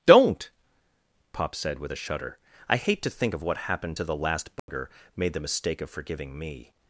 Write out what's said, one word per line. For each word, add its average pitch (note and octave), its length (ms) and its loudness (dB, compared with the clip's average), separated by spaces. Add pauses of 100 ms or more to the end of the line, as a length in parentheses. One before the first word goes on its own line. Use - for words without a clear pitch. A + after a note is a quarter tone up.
"Don't!" G#3+ 420 8 (800)
Pop D#2+ 220 -4
said D2 240 -6
with C#2 160 -8
a - 40 -6
shudder. C#2+ 420 -8 (320)
"I A#2+ 80 4
hate G3+ 240 -2
to C3 80 -2
think A2+ 240 -2
of D2 100 -8
what E2 160 -2
happened E2+ 400 -4
to F2+ 80 -4
the D#2+ 120 -2
last D#2 380 -4
bugger C2 340 -10 (280)
made F2+ 160 0
the D#2 80 -6
mistake D#2+ 400 -4
of D2 100 -8
forgiving C#2+ 480 -10
me." D2 360 -12 (160)